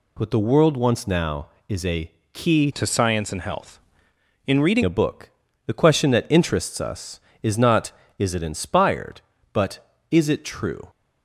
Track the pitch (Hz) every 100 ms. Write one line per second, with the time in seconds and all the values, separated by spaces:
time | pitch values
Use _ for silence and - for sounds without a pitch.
0 | _ - 110 117 107 143 156 135 120 117
1 | - 87 80 73 76 _ - 98 90 85
2 | 78 _ _ - 175 156 143 - 104 -
3 | 117 110 104 95 87 82 - - _ _
4 | _ _ _ _ - 139 156 226 90 90
5 | 85 - - _ _ _ - - 165 147
6 | 151 117 - 160 - 95 - - 58 -
7 | - - _ _ 110 104 123 110 - _
8 | _ - 98 87 80 78 - 175 190 82
9 | - - _ _ _ 113 95 - _ _
10 | _ 160 151 143 - - 92 - - _
11 | _ _